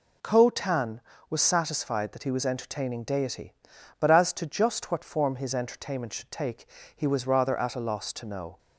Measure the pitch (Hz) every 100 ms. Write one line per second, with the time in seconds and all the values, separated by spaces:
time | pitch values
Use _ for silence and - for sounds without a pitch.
0 | _ _ - 220 240 - 185 160 117 113
1 | _ - _ 156 - 175 160 156 - 113
2 | 104 - 139 131 131 127 - - 131 120
3 | 113 139 131 - - _ _ - - _
4 | 151 160 180 - 165 - 226 - - 160
5 | - 156 143 131 131 127 123 - - 135
6 | 117 - - - 135 113 - - - _
7 | 147 135 127 131 131 131 120 127 117 107
8 | - - 110 98 85 87 _